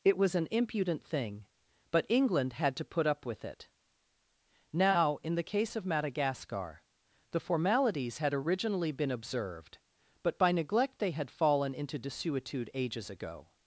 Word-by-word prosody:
It 195 -1 +6
was 195 -2 +4
an 165 -2 +1
impudent 210 -8 0
thing; 110 -9 -4 0.5
but 165 0 +4
England 230 - +3
had 140 -1 +1
to 160 - -4
put 165 -2 0
up 150 -2 +1
with 115 -5 -6
it. - - -11 1.0
Now, 170 -4 +4
in 165 +1 -1
the 170 - 0
case 210 +6 -1
of 220 - -3
Madagascar, 150 -6 -2 0.5
the 170 - +1
formalities 180 - +2
had 145 -1 0
originally 175 +4 0
been 145 -1 -1
observed, 110 -9 -5 0.4
but - - 0
by 180 -1 +6
neglect 220 - +1
they 205 -3 +1
had 150 -4 -4
fallen 145 -4 +3
into 145 +1 -5
desuetude 135 -2 -4
ages 120 -5 -3
ago. 95 - -10
155 Hz, 155 wpm, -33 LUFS, 135-185 Hz, 1.0 s, It